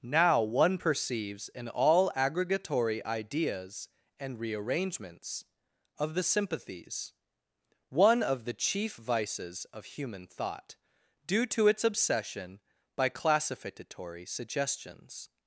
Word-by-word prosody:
Now 155 +4 +5
one 135 +12 +4
perceives 115 - -2
in 120 -1 -10
all 175 +9 +5
aggregatory 135 - 0
ideas 110 - -3 0.3
and 130 -4 -7
rearrangements 110 - -4 0.5
of 155 +1 -2
the 185 +1 0
sympathies 170 - -2 0.8
one 210 - +6
of 130 -4 -1
the 120 - -3
chief 210 +2 0
vices 110 -6 -3
of 110 - -13
human 110 -11 -8
thought, - - -7 0.5
due 220 +7 +2
to 220 -2 +4
its 215 +1 +3
obsession 100 - 0 0.4
by 130 -1 +3
classificatory 125 - -2
suggestions. 140 +4 -5
135 Hz, 105 wpm, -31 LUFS, 110-175 Hz, 0.8 s, one